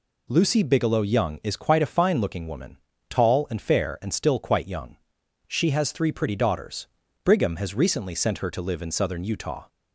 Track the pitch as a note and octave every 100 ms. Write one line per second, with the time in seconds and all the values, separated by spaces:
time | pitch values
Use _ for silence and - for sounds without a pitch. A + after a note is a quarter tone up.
0 | _ _ _ C3 G3+ A3+ D3 B2+ A2+ A2
1 | G#2 A#2 E2 D#2 G#2+ - - D#3+ D3 -
2 | F3+ D#3 G2+ F2+ E2 C#2 B1+ - _ _
3 | _ - A2+ C3 D3 A2+ - C3+ D2+ D2
4 | G2+ - D3+ B2+ - G#2 D#2 F2 A#1+ A#1
5 | _ _ _ _ _ - E3 C#3+ C#3+ -
6 | D#3+ - B2+ G2+ A#2 F2 - - - _
7 | _ _ - G#3 G2 E2 G2 G2 C3+ -
8 | F#2 F2 A2 G2+ F#2 F#2 F2+ E2+ E2 -
9 | F#2 F2 G2 A2 E2 C#2+ - _ _